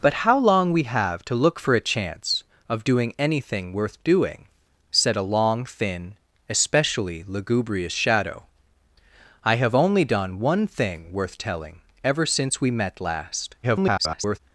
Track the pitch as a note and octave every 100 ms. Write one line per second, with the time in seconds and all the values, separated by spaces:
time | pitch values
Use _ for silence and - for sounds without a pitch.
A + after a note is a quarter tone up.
0 | D3 - G#3+ C4+ A#3 F#3+ F3+ E3+ B2 A#2+
1 | F#2+ F2 - A#2+ D#3 - - A#2 - A2+
2 | F2+ D#2 - - _ _ - A2+ A#2+ B2
3 | A#2 - D3 D3+ - G#2 F2+ F#2+ G#2+ -
4 | - F#3 F#2+ - - _ _ _ _ -
5 | B2 G#2 G2 G#2+ A2 A2+ B2 - G#2 F2+
6 | F2+ G#2 _ _ - G#2+ - D3+ D#3 -
7 | F#2 E2 F#2+ G2 G2 A#2+ A2+ G2 F2 -
8 | B2 A2 F2 - - _ _ _ _ _
9 | _ - - _ A2 A#2 B2 B2+ F3+ G3+
10 | C#3 G#2 F#2+ F#2+ B2 F#3 G#3+ - G#2+ E2
11 | E2 F#2+ F#2 - A2+ E2+ D#2 F2+ _ _
12 | C3 C#3+ D#3 - C3+ - C3 A#2 G2 -
13 | F2 E2 D2+ - - - A#2+ A#2 F#3+ G2
14 | - - G2+ - _